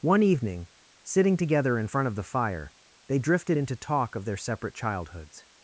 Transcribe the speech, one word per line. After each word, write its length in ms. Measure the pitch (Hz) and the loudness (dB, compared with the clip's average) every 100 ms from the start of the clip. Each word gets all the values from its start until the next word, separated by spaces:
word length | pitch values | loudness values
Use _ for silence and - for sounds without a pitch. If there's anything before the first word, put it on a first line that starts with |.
One 220 | 151 202 | 4 4
evening, 460 | 208 156 113 87 85 _ _ _ | 6 4 0 -6 -10 _ _ _
sitting 340 | - 190 190 180 | -2 2 4 2
together 400 | 165 151 131 117 | 2 2 2 0
in 100 | |
front 220 | 107 139 131 | 0 0 0
of 80 | |
the 80 | 104 | -4
fire, 480 | 98 127 113 87 73 _ _ _ - | -4 -2 -2 -4 -8 _ _ _ -2
they 100 | 135 | 0
drifted 400 | 131 175 - | 2 0 2
into 220 | 151 139 123 | 0 0 -6
talk 400 | - 143 120 110 | -4 -2 -2 -4
of 80 | |
their 100 | 104 | -6
separate 400 | 98 - 113 - | -6 -6 -6 -6
childhoods. 680 | - 113 98 85 90 73 - - _ | -6 -4 -4 -6 -12 -16 -20 -20 _